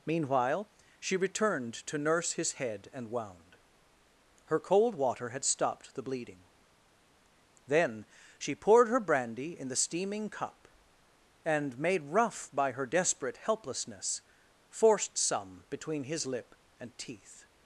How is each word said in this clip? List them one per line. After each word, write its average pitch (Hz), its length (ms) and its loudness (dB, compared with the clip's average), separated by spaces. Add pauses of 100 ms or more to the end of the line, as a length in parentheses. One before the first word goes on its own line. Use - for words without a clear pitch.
Meanwhile, 147 640 0 (300)
she - 180 -2
returned 180 560 0
to - 240 -8
nurse 160 360 0
his 165 200 -2
head 110 400 -6
and 120 180 -10
wound. 104 460 -8 (880)
Her 156 140 0
cold 208 360 4
water 123 340 -2
had 131 140 -8
stopped - 520 -2
the 131 80 -8
bleeding. 113 420 -8 (1200)
Then 127 380 2 (320)
she - 180 -4
poured 226 340 6
her 247 100 2
brandy 139 580 -2
in 135 100 -8
the 123 80 -4
steaming 196 540 -2
cup, - 380 -10 (760)
and, 147 320 0
made 165 260 0
rough 185 480 0
by 135 220 0
her 135 120 -4
desperate 139 520 0
helplessness, - 840 -4 (480)
forced - 480 4
some 95 520 -2
between 151 340 -6
his 147 220 -4
lip 127 300 -6 (240)
and 120 180 -14
teeth. - 480 -14 (200)